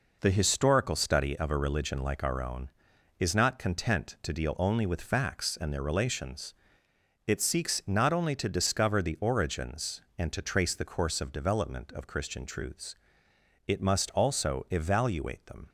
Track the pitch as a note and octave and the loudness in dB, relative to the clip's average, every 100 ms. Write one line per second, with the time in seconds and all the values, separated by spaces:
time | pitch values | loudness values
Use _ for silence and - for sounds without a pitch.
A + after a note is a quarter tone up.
0 | _ _ G2+ F#2+ F#2 - C3+ C3+ - D#2 | _ _ 4 4 4 4 6 6 4 -2
1 | - D2+ C#2 C#2+ D2+ D2 C#2+ D2 - C#2+ | 4 2 2 -2 0 2 2 0 -2 -2
2 | C2+ C2+ C#2+ C2 B1 B1 C2 _ _ _ | -2 -2 -2 -2 -4 -6 -10 _ _ _
3 | _ _ F2+ G2+ B2 - F#2+ F2 - F#2 | _ _ 0 4 2 2 -4 -2 0 0
4 | - - - D#2 D#2 - F#2 A2+ G2+ E2+ | -2 -10 -6 -2 -2 2 2 2 0 -4
5 | - A#2+ G#2+ - - - D#2 C#2+ C#2+ E2+ | -2 -2 -2 -4 -6 -4 -4 -2 0 0
6 | B2 - B1+ C2 - _ _ _ _ _ | 0 -2 -6 -10 -14 _ _ _ _ _
7 | _ _ - - - E3+ E3 - - G2 | _ _ 0 2 2 0 0 -4 0 2
8 | C3+ E3+ E3 C#3 A2 F2 - - A2 G#2 | 4 2 0 -2 -2 0 0 2 2 2
9 | E2+ D2+ G#2+ B2 D2+ - B1 C#2+ - - | 0 -2 0 0 0 -2 -8 -6 -8 -10
10 | _ - E2 - - G2 F2 - - - | _ -4 -4 -2 -2 0 0 -2 -6 -2
11 | E2 - C#2 D2 D#2 G#2+ - B1+ C2 - | 0 0 -4 -2 0 0 -2 -6 -8 -12
12 | - D2+ - - B1 - B1+ - - - | -6 -6 -6 -8 -8 -8 -8 -10 -16 -16
13 | _ _ _ _ _ _ - G2+ F#2+ F#2+ | _ _ _ _ _ _ -2 0 2 2
14 | - - B2 - - C2+ - F2+ D#2 G2+ | 2 2 2 2 0 -2 -2 -2 2 2
15 | B2 E2 B1 - - - - | 2 -2 -4 -8 -14 -18 -16